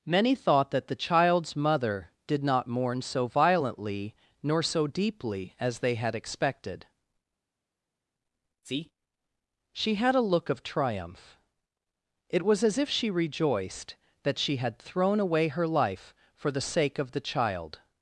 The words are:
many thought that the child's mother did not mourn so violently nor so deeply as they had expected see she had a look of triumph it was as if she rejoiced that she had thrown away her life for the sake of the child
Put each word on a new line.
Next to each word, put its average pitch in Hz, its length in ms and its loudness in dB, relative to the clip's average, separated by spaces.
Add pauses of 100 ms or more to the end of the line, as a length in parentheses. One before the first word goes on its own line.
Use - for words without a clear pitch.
many 208 280 4
thought 143 380 4
that 135 160 -2
the 131 80 -4
child's 175 600 2
mother 127 560 0 (140)
did 143 180 -2
not 131 240 2
mourn 123 340 -2
so 123 260 -2
violently 117 880 0 (260)
nor 156 220 0
so 151 240 0
deeply 131 720 -4
as 120 200 -2
they 123 160 0
had 113 200 -2
expected 104 720 -6 (1800)
see 151 280 -8 (800)
she 220 240 -2
had 247 180 2
a 262 80 4
look 180 280 0
of 131 120 -2
triumph 101 760 -4 (920)
it - 160 0
was 208 160 4
as 220 160 2
if 285 120 0
she 226 200 -2
rejoiced 147 840 -2 (280)
that 143 140 0
she 143 200 -2
had 120 200 -4
thrown 190 420 0
away 165 280 2
her 165 180 -2
life 135 480 0 (220)
for 147 160 -2
the 135 100 -2
sake - 360 0
of 131 140 -4
the 143 80 -4
child 92 600 -4 (220)